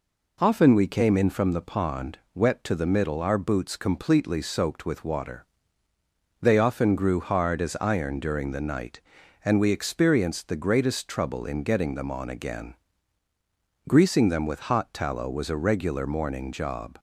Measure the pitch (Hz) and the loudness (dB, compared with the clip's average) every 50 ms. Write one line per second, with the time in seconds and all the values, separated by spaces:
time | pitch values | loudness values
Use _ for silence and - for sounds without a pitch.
0 | _ _ _ _ _ _ _ _ 170 208 226 - 170 139 117 104 98 90 - 104 | _ _ _ _ _ _ _ _ 0 0 4 6 8 8 8 6 4 2 2 2
1 | 117 110 101 95 98 95 - - 101 92 85 85 - - - 104 90 78 67 65 | 4 4 4 4 4 2 2 0 0 0 0 -2 -6 -4 -4 -2 -2 -2 -4 -4
2 | 65 65 - - _ _ _ 87 104 123 123 _ _ - 101 80 82 85 95 104 | -8 -8 -10 -14 _ _ _ 0 2 2 2 _ _ -4 -2 0 2 2 2 2
3 | 98 78 76 78 82 92 107 101 87 - 107 95 87 - - - - 101 90 - | 0 0 -2 -4 -2 0 -2 0 0 0 0 0 0 -4 -10 -4 -2 -2 -2 -2
4 | - - 160 151 - - 85 80 71 - - - 90 78 76 - - 85 73 - | 0 2 2 2 2 0 -6 -6 -6 -6 -2 -2 -2 -2 -2 -6 -8 -8 -8 -6
5 | - 80 78 71 67 64 62 62 - _ _ _ _ _ _ _ _ _ _ _ | -6 -6 -6 -6 -6 -10 -14 -16 -18 _ _ _ _ _ _ _ _ _ _ _
6 | _ _ _ _ _ _ _ _ - 117 110 107 110 123 - - 127 107 98 85 | _ _ _ _ _ _ _ _ 4 4 4 6 4 2 0 2 2 2 2 2
7 | 98 98 90 87 - - 101 92 87 85 85 80 85 80 - - - 107 110 92 | 2 0 0 0 -2 -2 -2 0 0 0 -2 -2 -4 -4 -4 -4 -2 -2 -2 -2
8 | 73 69 69 69 73 78 76 73 69 69 67 69 73 76 71 64 60 60 - - | -2 -4 -6 -4 -4 -4 -4 -4 -4 -4 -6 -4 -6 -6 -6 -6 -8 -12 -16 -20
9 | _ _ _ - - - _ _ _ 101 104 101 104 104 101 - - - - - | _ _ _ -20 -20 -20 _ _ _ 2 2 4 4 2 0 0 -4 -10 0 2
10 | 165 165 156 120 92 85 82 - - - 90 78 80 95 110 131 123 131 117 - | 2 4 4 4 2 0 -2 -6 -6 -6 -6 -4 0 2 2 2 2 0 -4 -4
11 | - - - - 87 69 64 62 60 62 71 76 71 - 113 101 85 73 67 69 | -8 -8 -4 -4 -4 -4 -4 -6 -6 -4 -4 -4 0 0 0 0 0 -2 -2 -4
12 | 67 69 67 65 65 62 62 60 - 67 58 57 57 58 62 _ _ _ _ _ | -6 -6 -6 -6 -8 -8 -10 -8 -8 -8 -8 -8 -12 -14 -16 _ _ _ _ _
13 | _ _ _ _ _ _ _ _ _ _ _ _ _ _ _ _ _ - 127 147 | _ _ _ _ _ _ _ _ _ _ _ _ _ _ _ _ _ 4 6 6
14 | 190 185 - 165 117 95 82 80 78 76 73 - - - 123 113 - _ - - | 6 6 4 4 4 4 2 0 -2 -2 -4 -6 -2 -2 -2 -2 -2 _ -8 -6
15 | - 71 65 60 62 65 65 73 73 78 80 76 76 101 110 95 90 87 69 67 | -6 -4 -4 -6 -6 -6 -6 -6 -4 -4 -4 0 0 0 0 0 -2 -4 -4 -2
16 | 67 69 76 80 78 71 67 65 65 65 62 - 82 69 64 60 55 57 - - | -4 -2 -2 -2 -2 -4 -4 -6 -8 -8 -6 -6 -6 -6 -6 -8 -10 -12 -16 -20